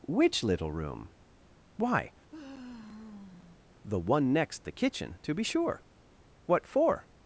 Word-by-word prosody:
"Which 335 +2 +3
little 80 -4 0
room?" 75 -2 -8 0.7
"Why, 235 +2 0 1.7
the 105 -3 -2
one 130 - +3
next 160 -1 0
the - - -9
kitchen, 260 +2 -3
to 150 - -2
be 225 - -2
sure." 330 +7 -1 0.6
"What - - +2
for?" 305 +5 +2
150 Hz, 115 wpm, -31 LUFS, -, 1.7 s, Which